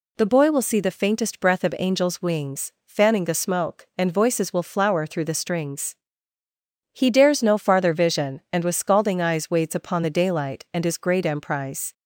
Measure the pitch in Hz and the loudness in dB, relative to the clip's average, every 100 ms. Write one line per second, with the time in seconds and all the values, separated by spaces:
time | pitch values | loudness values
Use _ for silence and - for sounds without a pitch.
0 | _ - 214 254 302 294 - 220 185 - | _ -2 2 6 6 2 0 0 0 -2
1 | 202 220 220 - 185 185 180 165 185 190 | -2 0 -4 0 0 2 -2 -2 -2 0
2 | 180 - 175 165 139 135 - _ _ - | -2 -2 -4 -2 -4 -8 -10 _ _ 2
3 | 214 214 170 160 - 180 165 - - - | 2 2 0 -2 -2 -2 -2 -8 -14 -2
4 | 185 175 233 233 190 175 170 202 202 175 | -2 2 0 0 -2 -4 -4 -2 0 0
5 | 151 - 156 156 - 175 143 139 - - | -2 -4 -4 -4 -4 -4 -4 -8 -10 -10
6 | _ _ _ _ _ _ _ _ _ - | _ _ _ _ _ _ _ _ _ -2
7 | 254 254 285 285 220 208 - 190 185 160 | 2 6 6 4 2 2 2 2 2 2
8 | 170 - 139 135 _ 180 170 175 - 202 | 0 0 -4 -8 _ -2 -2 -4 2 2
9 | 208 180 170 160 - 170 160 170 - 175 | 2 0 -2 -2 0 0 0 -4 -4 -4
10 | 165 151 185 170 139 - - 175 170 - | -2 0 0 0 -4 -8 -6 -2 -2 -2
11 | 180 185 165 147 - 147 135 143 - _ | 0 0 0 -4 -4 -6 -4 -8 -10 _